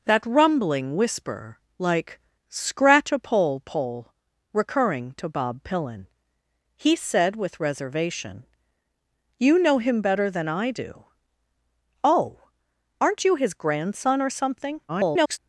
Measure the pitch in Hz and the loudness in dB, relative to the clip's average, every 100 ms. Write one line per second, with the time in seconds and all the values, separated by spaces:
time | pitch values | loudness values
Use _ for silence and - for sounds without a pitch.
0 | - 220 233 262 311 302 185 139 131 143 | 2 2 4 4 4 4 0 -2 -2 -2
1 | - - - 104 110 - _ _ 180 170 | -2 -2 -8 -10 -10 -18 _ _ 0 0
2 | - - _ _ _ - - - 277 285 | -2 -20 _ _ _ -10 -8 2 6 6
3 | - 277 - 214 160 135 - 160 127 120 | 4 -4 0 2 2 0 -4 -4 -4 -6
4 | - _ _ _ _ 208 208 277 240 135 | -12 _ _ _ _ -4 -2 0 0 0
5 | 123 - 170 156 123 123 - 185 139 107 | -6 -10 -6 -4 -4 -6 -6 -4 -4 -10
6 | 95 _ _ _ _ _ _ _ 302 330 | -16 _ _ _ _ _ _ _ 0 0
7 | - 202 175 220 185 - 151 143 135 151 | 0 0 0 0 -8 -4 -4 -4 -6 -4
8 | 170 - 104 101 - _ _ _ _ _ | -4 -6 -12 -14 -20 _ _ _ _ _
9 | _ _ _ _ 254 349 330 277 233 233 | _ _ _ _ 4 6 4 2 2 0
10 | 196 190 202 175 160 165 240 220 98 - | 0 0 0 -2 -2 -2 -4 -6 -10 -12
11 | _ _ _ _ _ _ _ _ _ _ | _ _ _ _ _ _ _ _ _ _
12 | 277 285 123 - _ _ _ _ _ _ | 2 2 0 -10 _ _ _ _ _ _
13 | 294 415 381 330 240 - 156 151 175 - | 0 2 0 2 0 -2 -2 -2 -4 -2
14 | 262 269 269 - 269 262 285 302 - 175 | 0 0 -2 -2 -4 -4 -8 -10 -6 -2
15 | 196 151 302 - | 0 2 0 -2